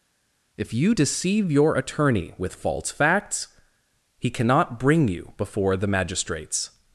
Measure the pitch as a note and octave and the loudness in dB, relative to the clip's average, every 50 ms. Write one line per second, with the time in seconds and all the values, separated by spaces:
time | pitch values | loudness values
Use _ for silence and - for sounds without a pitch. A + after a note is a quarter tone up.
0 | _ _ _ _ _ _ _ _ _ _ _ - G#2 - - A#2 D3+ G#3 A#3 - | _ _ _ _ _ _ _ _ _ _ _ -10 -8 -4 -2 0 2 2 2 2
1 | C#3+ - - - - F3+ G3+ A3 G3+ F3 C#3+ C#3 C#3+ D#3 - C3 - - - - | 0 0 0 -2 -2 0 0 0 0 2 4 4 4 4 2 0 -4 -4 -2 0
2 | D3+ C#3 A#2+ G2 E2 E2 - - F#2 F2 - - - F2 D2 C#2+ - - - - | 2 2 2 2 -2 -4 -8 -8 -8 -8 -8 -4 -4 -4 -4 -2 -6 -8 -2 0
3 | C#3 D#3 F3 G#3 - - - - - - _ _ _ _ _ _ _ _ _ _ | 2 2 2 0 -2 -6 -10 -10 -10 -12 _ _ _ _ _ _ _ _ _ _
4 | _ _ _ _ - B2 - - A#2+ A#2 C3 D3+ F3 - B2 A2+ B2 C3+ D#3 E3 | _ _ _ _ -4 -4 -2 0 0 2 4 2 2 0 -4 0 2 4 4 4
5 | D3 G#2 F2 D#2+ - - - - G#2 - - G#2+ F#2+ F#2+ F#2+ F#2 G#2 G2+ G2+ F#2+ | 4 2 0 -4 -8 -16 -8 -8 -8 -4 -2 0 2 2 2 2 0 0 0 0
6 | F#2 E2 F#2 - - - E2+ D#2 D2+ - - - - - _ _ _ _ | -2 -2 -4 -6 -4 -4 -6 -8 -6 -8 -8 -8 -8 -8 _ _ _ _